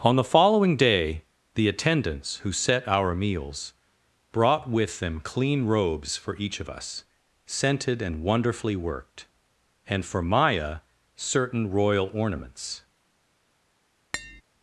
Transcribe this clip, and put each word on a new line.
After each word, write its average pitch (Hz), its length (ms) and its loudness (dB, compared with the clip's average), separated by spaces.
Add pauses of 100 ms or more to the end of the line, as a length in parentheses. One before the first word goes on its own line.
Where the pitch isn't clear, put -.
On 120 120 6
the 131 160 2
following 190 460 6
day 90 440 2 (320)
the 110 140 2
attendants 98 720 -2
who 98 180 -6
set 127 340 0
our 98 260 2
meals 87 600 -4 (580)
brought 131 380 2
with 113 320 0
them 82 180 -4
clean 131 460 -2
robes 87 500 0
for - 220 -10
each 104 240 -6
of 76 80 -10
us, - 340 -12 (420)
scented 135 560 -2
and 82 220 -4
wonderfully 110 540 0
worked, 82 500 -8 (600)
and 95 160 0
for 95 160 -2
Maya 87 560 0 (400)
certain 123 520 -2
royal 101 440 2
ornaments. 90 720 -6 (1800)